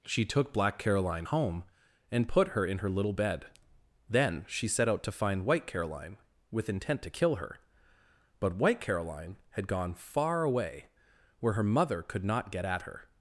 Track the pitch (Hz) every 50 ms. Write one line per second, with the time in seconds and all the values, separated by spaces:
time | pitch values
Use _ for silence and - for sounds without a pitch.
0 | _ - - - 110 - - 139 139 - - 107 98 104 - - - 110 101 98
1 | 92 90 82 82 85 - 147 160 151 98 85 87 87 - _ _ _ _ _ _
2 | _ _ 117 120 120 120 - 185 196 185 - 110 95 87 98 92 101 98 95 98
3 | 101 104 101 98 107 104 85 73 - - _ - _ _ - - _ _ _ _
4 | _ - 107 123 143 113 85 73 - - - - - 110 - - 117 113 104 101
5 | - - - - 107 101 98 95 92 117 160 170 - - - 90 82 78 76 69
6 | 71 85 101 - _ _ _ _ _ _ 110 110 110 - 101 95 - - 147 -
7 | - - - - 170 170 147 92 - - - - - _ _ _ _ _ _ _
8 | _ _ _ _ _ _ _ _ 104 95 87 95 135 202 240 233 - - 98 85
9 | 82 82 76 73 82 85 98 - _ _ - - 98 92 101 92 90 90 87 -
10 | - - - 143 151 160 170 165 160 147 123 123 104 80 64 - - _ _ _
11 | _ _ _ _ _ _ _ _ - 117 101 113 107 104 107 143 180 143 107 85
12 | 82 - - 101 92 101 110 120 - 104 98 90 90 95 90 92 - - - -
13 | - _ _ _